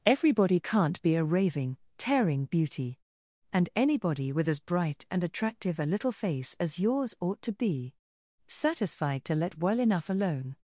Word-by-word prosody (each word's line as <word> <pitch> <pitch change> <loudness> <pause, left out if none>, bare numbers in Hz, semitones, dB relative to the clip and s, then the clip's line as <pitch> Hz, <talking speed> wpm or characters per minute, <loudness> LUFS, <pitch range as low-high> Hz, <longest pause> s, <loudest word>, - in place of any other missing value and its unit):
"Everybody 215 - +5
can't 180 -2 +1
be 165 -2 +3
a 165 - +2
raving, 155 -6 0 0.2
tearing 195 - +2
beauty, 135 -5 -2 0.5
and 180 -3 +3
anybody 180 - +1
with 165 +2 0
as 155 -3 +1
bright 165 -2 -2
and 185 -1 -1
attractive 195 -1 -2
a 150 - -1
little 210 - 0
face 160 - -2
as 170 -1 0
yours 240 +5 +1
ought 180 +3 -3
to 230 - -2
be 155 - -3 0.5
satisfied 160 - 0
to 160 - -1
let 165 +2 -2
well 195 +8 +1
enough 205 -8 +2
alone." 160 -10 -2
175 Hz, 155 wpm, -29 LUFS, 150-210 Hz, 0.5 s, Everybody